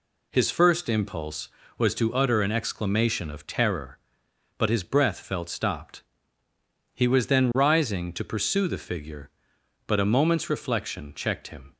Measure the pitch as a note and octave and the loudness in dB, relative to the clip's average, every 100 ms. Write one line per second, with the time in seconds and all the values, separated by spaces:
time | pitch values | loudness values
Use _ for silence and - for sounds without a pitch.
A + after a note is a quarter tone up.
0 | _ _ _ C3 A2+ - F3 E3 - A2 | _ _ _ 0 2 4 4 4 0 0
1 | G2 E2+ D#2 - - _ - - A2+ - | 0 -4 -6 -8 -12 _ -20 0 0 2
2 | A2+ B2+ C3 A2+ G2+ A2+ - - G2+ G#2 | 0 2 2 2 2 0 -4 -4 0 2
3 | A#2 - D#2+ D2 - - A2+ F2 C2 - | 0 -2 -6 -8 -8 0 0 0 -6 -16
4 | _ _ _ _ _ _ G#2+ A2 F2 C#3 | _ _ _ _ _ _ 0 0 2 2
5 | B2+ F2+ - F#2 E2 - G#2+ D2+ - - | 2 0 -6 -6 -6 -4 -4 -4 -10 -20
6 | _ _ _ _ _ _ _ _ _ - | _ _ _ _ _ _ _ _ _ -2
7 | B2 C3 A2 C3+ B2+ A#2+ C#3 D#3+ B2+ F#2+ | 2 2 2 2 4 4 4 2 2 -2
8 | F2 F2 E2 G#2+ - G3+ F#3+ F#2 - F2 | -4 -6 -4 -4 -2 0 0 -4 -4 -6
9 | D2+ D2 - _ _ _ _ _ - G#2 | -6 -10 -12 _ _ _ _ _ -2 2
10 | G2+ B2 D#3+ E3 - D3 - A2+ - - | 4 4 4 2 0 -4 -2 -2 -2 -10
11 | D2 - A#2 G2 - D2+ C2+ | -10 -4 -4 -4 -6 -14 -14